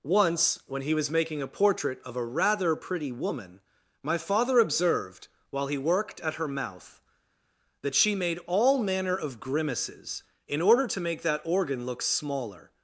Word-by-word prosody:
Once, 170 0 +4
when 135 0 -5
he 155 +3 0
was 150 -1 0
making 160 -3 0
a - - -5
portrait 185 -10 +1
of 125 -1 -10
a 125 -1 -2
rather 170 - +2
pretty 155 -5 -5
woman, 95 -6 -6 0.4
my 160 +4 0
father 215 +10 +1
observed, 175 - +2 0.2
while 140 0 -2
he 145 0 -2
worked 175 +9 0
at 155 -1 -2
her 160 -1 -3
mouth, 130 -10 -7 0.8
that 140 -1 -2
she 210 +7 +6
made 175 -3 -1
all 245 +9 +4
manner 190 -2 0
of 140 - -6
grimaces 140 -1 -3 0.2
in 145 +3 -1
order 240 +7 +6
to 195 - -2
make 170 -2 -3
that 150 - +1
organ 165 -8 -1
look 125 -1 -5
smaller. 140 -7 -2
160 Hz, 170 wpm, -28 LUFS, 135-185 Hz, 0.8 s, she